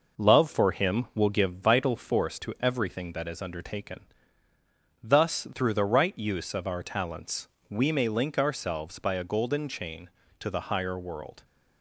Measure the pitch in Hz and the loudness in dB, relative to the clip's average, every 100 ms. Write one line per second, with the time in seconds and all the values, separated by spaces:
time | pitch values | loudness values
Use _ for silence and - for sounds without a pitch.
0 | _ - 104 127 160 - 98 - 95 104 | _ 2 8 8 6 2 2 4 0 0
1 | 120 - 104 101 95 90 110 123 131 117 | -2 0 2 4 0 2 4 4 2 -4
2 | - 113 80 - - - 127 127 95 - | 0 0 0 -4 -10 -2 -2 0 -4 -4
3 | 90 82 85 85 92 87 - 104 - - | -8 -6 -6 -6 -8 -8 -8 -8 -8 -14
4 | - _ _ _ _ _ _ _ _ _ | -14 _ _ _ _ _ _ _ _ _
5 | 110 143 165 - - - 120 104 101 120 | 4 4 4 -2 -10 -2 0 2 4 4
6 | 180 160 107 92 - 98 92 90 - 101 | 2 -2 -2 -2 -4 -6 -4 -6 -6 -6
7 | 87 82 - - - _ _ 104 143 156 | -6 -8 -8 -10 -10 _ _ 0 0 2
8 | 117 107 147 147 143 135 - 80 78 - | 0 0 0 0 0 -2 -4 -4 -6 -4
9 | 98 92 87 104 120 143 147 - 85 80 | -2 -2 -2 -2 0 -2 -4 -8 -8 -10
10 | 87 _ _ _ 104 90 - 98 92 92 | -16 _ _ _ -4 -4 -2 -2 -2 -4
11 | 90 78 - - _ _ _ _ | -6 -8 -10 -16 _ _ _ _